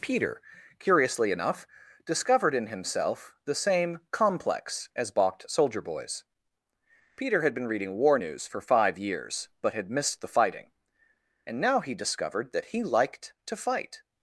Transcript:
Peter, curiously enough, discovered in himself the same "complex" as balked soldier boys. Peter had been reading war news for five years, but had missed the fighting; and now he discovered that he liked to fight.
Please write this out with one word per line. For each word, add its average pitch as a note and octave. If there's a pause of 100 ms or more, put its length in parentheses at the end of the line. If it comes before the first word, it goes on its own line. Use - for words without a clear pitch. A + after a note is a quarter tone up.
Peter, G3+ (380)
curiously B2+
enough, F2+ (400)
discovered F3
in A2+
himself F#2+ (100)
the C#3+
same F3 (120)
"complex" -
as A#2
balked -
soldier A#2
boys. D2 (920)
Peter A3+
had D3
been B2
reading G2
war C3+
news D#2+
for G2+
five G#2
years, F#2 (120)
but G#2
had G2+
missed C#3
the -
fighting; - (760)
and A#2
now A#3+
he C3
discovered F2+
that E2+
he A#3
liked B2+ (120)
to G#3+
fight. - (200)